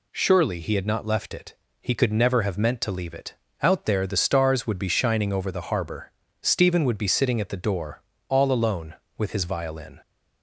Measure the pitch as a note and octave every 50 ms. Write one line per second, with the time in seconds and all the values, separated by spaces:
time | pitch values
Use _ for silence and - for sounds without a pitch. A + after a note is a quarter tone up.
0 | _ _ _ - - - F#3 F#3 D#3+ A2 F2+ E2+ E2 G#2+ G#2+ G2 F#2 G#2+ G#2+ A2
1 | - G#2+ A2 G#2+ - - - D2+ - - - _ _ _ _ _ _ - A#2+ -
2 | A#2+ G#2+ G#2+ A2 A#2+ B2 B2 A#2+ G2+ G#2 F2 G2 G#2+ A#2 B2+ - - - F#2+ F2+
3 | F2+ E2 - D2+ - - - _ _ _ _ _ - D#3 F#3+ F3+ _ - G2+ F#2+
4 | F#2+ F#2+ G2 - - - - C3+ C3+ C3+ C3+ B2 - A2+ G2+ F2+ F#2+ F2+ - -
5 | - A#2 A2+ A2 G#2 G2+ G2 F#2+ F#2 F#2+ F2 F2+ - - A2 G2 E2+ D#2 D#2+ C#2+
6 | - - _ _ _ _ _ _ - - - - F3+ F3+ D#3 F3 D3+ B2+ A2+ G2
7 | G#2 F#2+ - - C3+ B2 A#2+ A2+ G2+ _ - F2+ - A2 G2 F2 D#2 D2+ - -
8 | _ _ _ _ _ _ C3+ C3+ C#3 C3+ C3 A#2+ A2+ A2+ G2+ E2+ D#2+ D#2+ D#2+ _
9 | _ _ _ - G#2+ - - G2+ F2 E2+ F#2 E2+ E2+ E2 D#2+ D#2 D#2 D#2 C#2+ -
10 | _ _ _ _ _ _ _ _